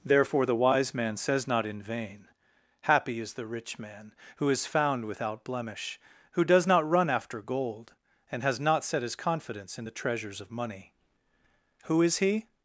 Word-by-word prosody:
Therefore 140 -1 +4
the 125 -2 +2
Wise 130 +2 +4
Man 115 -4 -2
says 135 +4 0
not 115 -3 +1
in 105 -1 -7
vain: 105 -2 -8 0.5
"Happy 120 -2 +3
is 110 -2 -6
the 125 - -8
rich 115 +1 -8
man, 105 -1 -15 0.2
who 145 - +1
is 135 -3 +3
found 145 -6 +1
without 110 +2 -6
blemish, 120 -5 -7 0.3
who 175 - +3
does 180 +1 +6
not 175 -5 +5
run 175 -1 +4
after 120 -3 -2
gold, 115 -1 -5 0.4
and - - -5
has 135 -1 +1
not 155 0 +3
set 145 - 0
his 120 -2 -4
confidence 115 - -4
in 115 - -9
the 110 - -9
treasures 110 -4 -5
of 100 0 -16
money. 110 -6 -8 0.9
Who 160 +1 +3
is 170 -1 +4
he? 205 +3 +1
120 Hz, 180 wpm, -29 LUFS, 110-145 Hz, 0.9 s, does